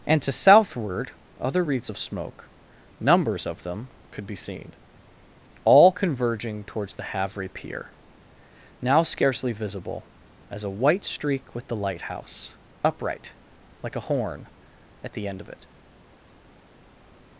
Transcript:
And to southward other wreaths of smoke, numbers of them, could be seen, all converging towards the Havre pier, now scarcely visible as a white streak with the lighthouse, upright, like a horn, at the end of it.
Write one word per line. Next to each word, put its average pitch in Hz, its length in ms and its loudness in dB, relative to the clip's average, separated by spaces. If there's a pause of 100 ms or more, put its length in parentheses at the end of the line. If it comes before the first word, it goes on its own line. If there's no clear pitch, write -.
And 151 180 2
to 139 80 0
southward 127 800 4 (280)
other 160 240 0
wreaths 139 280 -2
of 104 100 -8
smoke, - 500 -8 (520)
numbers 127 460 2
of 85 160 -6
them, 101 260 -6 (220)
could 101 160 -10
be 101 100 -8
seen, - 360 -10 (920)
all 147 280 10
converging 117 720 -2
towards 104 320 -6
the 107 60 -10 (120)
Havre 98 340 -4
pier, - 380 -10 (960)
now 135 200 4
scarcely 131 500 0
visible 98 540 -6 (440)
as 104 140 -8
a 101 60 -2
white 135 340 2
streak - 500 -4
with 120 140 -8
the 117 80 -2
lighthouse, - 760 -6 (300)
upright, - 480 -2 (520)
like 117 120 -8
a 113 60 -4
horn, 107 440 -2 (580)
at - 100 -10
the 104 140 -4
end 95 120 -6
of - 80 -14
it. - 200 -16 (1700)